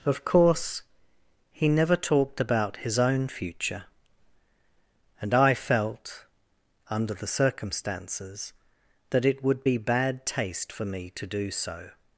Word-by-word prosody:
Of 140 -1 0
course, 170 -2 +4 0.7
he 155 - 0
never 160 +3 +5
talked 140 -6 +1
about 110 -6 0
his 115 -1 -2
own 130 +2 +3
future, 90 -9 -6 1.4
and 105 +3 -4
I 135 +1 +7
felt, 115 -3 -2 0.6
under 110 0 -2
the 105 - -10
circumstances, 100 -5 -3 0.6
that 130 0 +2
it 135 0 +2
would 135 0 +1
be 130 -2 +2
bad 130 +3 0
taste 105 -10 -3
for 110 - -7
me 95 -2 -8
to 100 - -9
do 100 0 -4
so. - - -5
125 Hz, 130 wpm, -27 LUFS, 105-135 Hz, 1.4 s, I